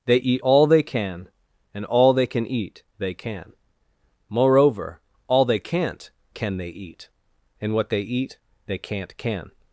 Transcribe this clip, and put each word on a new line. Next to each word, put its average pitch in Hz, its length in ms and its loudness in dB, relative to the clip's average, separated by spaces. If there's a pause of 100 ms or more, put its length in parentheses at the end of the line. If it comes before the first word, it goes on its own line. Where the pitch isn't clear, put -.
They 123 120 4
eat 127 240 0
all 139 260 4
they 156 160 4
can, 95 440 -6 (460)
and 104 120 -8
all 127 280 4
they 127 140 2
can 117 200 -4
eat 113 360 -8 (160)
they 92 140 -4
can. 98 400 -12 (760)
Moreover, 127 720 2 (280)
all 131 180 4
they 117 140 0
can't 160 500 -6 (240)
can 101 240 -6
they 90 120 -8
eat, 85 400 -16 (520)
and 107 120 -4
what 110 160 -2
they 104 120 -2
eat 123 360 -6 (300)
they 98 100 -6
can't 98 400 -10
can. 104 340 -8 (220)